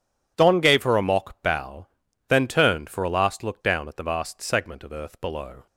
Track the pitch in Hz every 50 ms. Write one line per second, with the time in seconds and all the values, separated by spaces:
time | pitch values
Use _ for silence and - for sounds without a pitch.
0 | _ _ _ _ _ _ _ - 160 175 185 175 156 151 143 139 - 131 117 107
1 | 95 95 95 95 - - - _ - 90 82 73 65 65 69 78 87 _ _ _
2 | _ _ _ _ _ _ 135 131 131 120 - 139 143 120 90 78 73 - - 98
3 | 92 87 87 92 95 98 - - - 107 101 _ - 101 90 80 73 76 - -
4 | 80 82 82 82 78 - - _ - - - 110 92 92 76 73 - 73 76 76
5 | 76 73 - _ - 90 78 76 69 64 65 67 - _ _